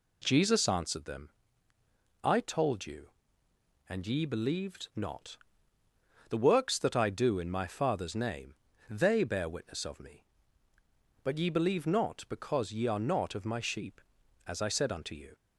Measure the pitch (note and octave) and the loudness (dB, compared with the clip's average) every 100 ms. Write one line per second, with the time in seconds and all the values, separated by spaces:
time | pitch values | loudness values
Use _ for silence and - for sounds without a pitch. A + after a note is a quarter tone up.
0 | _ _ - C3+ G3+ A3+ - F2+ D#2+ D#2+ | _ _ 4 4 6 4 4 0 -2 -6
1 | D2+ C#2 D2+ _ _ _ _ _ _ _ | -8 -10 -12 _ _ _ _ _ _ _
2 | _ _ C3+ G#3+ - - D#3+ A2 D2+ D2 | _ _ 2 2 0 0 0 0 -6 -12
3 | D2 _ _ _ _ _ _ _ - F#2+ | -16 _ _ _ _ _ _ _ -8 -6
4 | F#2 C3+ D#3+ A2+ A#2 F3 G3 - - - | -2 -2 0 0 0 -2 -6 -10 -10 -6
5 | G2 C#2 - - _ _ _ _ _ _ | -6 -8 -14 -20 _ _ _ _ _ _
6 | _ _ - A2+ B2+ B3 B3+ - C#3 B2+ | _ _ -6 4 8 6 4 0 2 2
7 | G#2+ F#2+ B2 F#2+ E2+ F#2 F2+ - C3+ G2 | 2 4 2 2 0 -2 -4 0 0 0
8 | E2+ A2 A#2 D2 C2+ - _ _ - G#2+ | -4 -2 -4 -4 -12 -20 _ _ -12 2
9 | F3+ A3+ C#3+ G2 E2 E2 - - D#2+ C#2+ | 2 4 2 0 -2 -6 -10 -10 -8 -10
10 | C#2 - _ _ _ _ _ _ _ _ | -18 -20 _ _ _ _ _ _ _ _
11 | _ _ F3+ D#3 F3 D#3+ E3+ F#3 D3+ G#3 | _ _ -4 0 2 2 2 0 2 2
12 | G#2 - - A2 - D3 A2 A2 A#2+ G#2 | 0 -6 -12 -12 -2 -2 0 -2 0 0
13 | A2+ F3 F2+ G#2 G2+ A#2 - - F#2+ - | 0 0 -2 -4 -4 -4 -4 -6 -8 -14
14 | _ _ _ _ - F2+ G#2+ - C#3 E2+ | _ _ _ _ -10 -4 -2 0 0 -2
15 | - D2+ - - _ | -8 -12 -16 -20 _